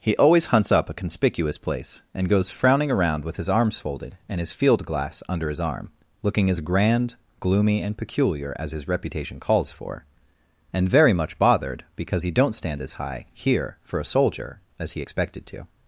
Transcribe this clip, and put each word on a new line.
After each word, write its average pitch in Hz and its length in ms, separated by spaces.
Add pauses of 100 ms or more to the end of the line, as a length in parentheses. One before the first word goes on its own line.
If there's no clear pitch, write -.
He - 160
always 165 300
hunts 107 240
up 87 180
a - 60
conspicuous 85 640
place, - 420 (140)
and 92 120
goes 95 220
frowning 143 400
around 85 340
with 78 120
his 85 140
arms 107 300
folded 69 380 (100)
and 92 120
his 85 120
field 127 320
glass 73 460
under 80 180
his 76 120
arm, 76 320 (320)
looking 101 260
as 87 100
grand, 107 540 (260)
gloomy 104 440
and 104 120
peculiar 73 640
as 73 140
his 73 160
reputation 78 520
calls 104 320
for, - 340 (680)
and 92 160
very 131 240
much 82 240
bothered 78 460 (120)
because 87 280
he 90 80
don't 117 240
stand 73 260
as 67 120
high, 67 380
here, 90 520
for - 160
a 76 60
soldier, 104 540 (200)
as 82 140
he 76 80
expected - 480
to." - 200 (220)